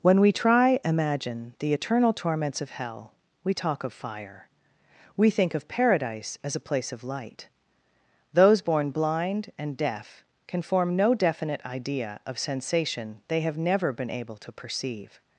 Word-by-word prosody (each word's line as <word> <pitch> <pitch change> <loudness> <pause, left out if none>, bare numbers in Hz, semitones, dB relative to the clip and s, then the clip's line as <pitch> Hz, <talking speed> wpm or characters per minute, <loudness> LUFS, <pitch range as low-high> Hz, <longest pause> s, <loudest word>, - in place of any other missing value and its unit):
When 185 +2 +7
we 205 +1 +8
try 245 +4 +5
imagine 140 -7 -2
the 150 0 0
eternal 230 +9 +3
torments 155 -6 -2
of 140 - -8
hell, 110 -3 -9 0.3
we 190 - +2
talk 155 -8 -3
of 130 - -4
fire; 105 -3 -11 0.7
we 215 +2 +6
think 190 -5 +2
of 150 -1 -4
Paradise 135 - +1
as 145 +2 -4
a - - -4
place 135 -3 -3
of 125 -2 -11
light. 130 -3 -9 0.8
Those 190 +4 +8
born 150 -5 0
blind 170 +8 -1
and 150 -2 -6
deaf - - -5 0.2
can 180 -1 -3
form 180 0 +1
no 210 +6 +5
definite 160 - 0
idea 125 -4 -5
of 130 -3 -8
sensation 130 -5 -2
they 160 0 0
have 160 -1 -3
never 175 -1 +1
been 125 -1 -6
able 115 -3 -8
to - - -15
perceive. 115 -6 -7
150 Hz, 160 wpm, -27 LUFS, 125-185 Hz, 0.8 s, we